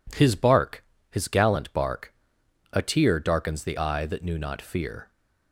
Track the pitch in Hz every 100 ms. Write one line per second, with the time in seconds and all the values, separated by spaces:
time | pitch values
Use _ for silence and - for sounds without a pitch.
0 | - - 143 101 123 127 71 - _ _
1 | _ 107 - 98 110 82 - - 69 62
2 | - _ _ _ _ _ _ 101 - 156
3 | 143 82 80 82 87 76 - 76 78 73
4 | 78 - 87 82 71 67 - 90 69 -
5 | - _ _ _ _